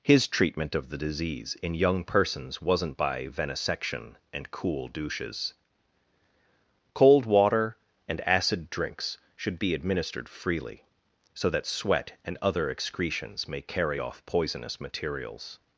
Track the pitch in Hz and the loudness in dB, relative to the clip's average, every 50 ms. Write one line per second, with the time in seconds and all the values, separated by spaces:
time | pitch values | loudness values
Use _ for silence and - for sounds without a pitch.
0 | _ - 143 135 - - - - 95 76 - 76 78 76 - 78 69 65 76 71 | _ 8 8 8 6 2 2 2 2 2 2 -2 -4 -2 -2 -4 -4 -4 -8 -4
1 | 76 78 76 73 85 82 73 60 57 - - - - 85 82 82 92 90 92 92 | -4 -4 -2 -2 -4 -4 -4 -6 -8 -12 -10 -6 -6 -4 0 2 2 2 2 0
2 | 87 - - 104 92 - - 71 65 65 71 - 78 82 92 85 85 78 65 - | -2 2 2 2 2 2 -2 -8 -8 -10 -12 -4 2 2 2 2 2 -4 -2 -2
3 | 76 71 65 64 65 67 69 80 78 71 67 - - - 85 - - - - 60 | -2 -2 -2 -4 -6 -6 -4 -4 -4 -4 -4 -4 -2 -2 -2 -2 -4 -6 -6 -8
4 | 55 57 - - _ _ - 71 67 - - - - 92 78 69 64 64 - 78 | -10 -12 -18 -20 _ _ -10 -10 -10 -10 -10 -4 -2 -2 -2 -2 -6 -6 -6 -6
5 | 76 73 - - 64 57 53 - - - - _ _ _ _ _ _ _ _ _ | -6 -6 -6 -6 -8 -8 -8 -8 -8 -8 -10 _ _ _ _ _ _ _ _ _
6 | _ _ _ _ _ _ _ _ _ _ _ _ _ _ _ _ _ _ _ - | _ _ _ _ _ _ _ _ _ _ _ _ _ _ _ _ _ _ _ 8
7 | 135 135 143 143 120 110 104 101 101 101 113 113 110 113 - _ _ _ _ _ | 10 10 10 8 6 6 6 8 8 8 4 2 0 -2 -6 _ _ _ _ _
8 | _ - 85 80 - - 92 95 - - - 87 80 - - 87 82 65 - - | _ -6 -6 -4 2 2 2 2 2 0 -2 -2 -4 -8 -4 -4 -4 -4 -4 -8
9 | - - - - _ _ _ - - 107 90 80 104 92 80 73 69 92 95 90 | -10 -10 -10 -12 _ _ _ -6 -6 -6 -4 -2 -2 -2 -2 0 0 0 0 0
10 | 80 - - 64 60 - - - - - 87 78 64 55 53 - _ _ _ _ | 0 -2 -6 -10 -10 -10 -18 -6 -2 -2 -2 -2 -4 -10 -14 -14 _ _ _ _
11 | _ _ _ _ _ _ _ - - 92 78 76 - - - - - 104 90 71 | _ _ _ _ _ _ _ -2 -2 0 0 0 -4 -4 -8 -4 0 2 2 2
12 | - - - _ _ - 90 - - 101 87 87 80 69 65 - - - - - | 0 -6 -18 _ _ -10 -8 0 0 0 0 2 -2 -2 -4 -4 -8 -8 -4 -4
13 | 87 80 - - - 57 - - - - 71 71 - - - 92 87 76 71 71 | -2 -2 -2 -6 -8 -8 -10 -10 -8 -6 -8 -8 -8 -6 -2 -2 0 0 -2 -4
14 | 64 62 - - _ - - 87 80 73 - 64 60 58 - - 71 67 - - | -4 -6 -8 -12 _ -2 0 0 0 0 -4 -8 -8 -10 -10 -10 -10 -10 -8 -6
15 | - 76 71 67 62 55 55 57 - - - _ _ _ _ | -6 -6 -6 -6 -8 -10 -12 -12 -16 -18 -18 _ _ _ _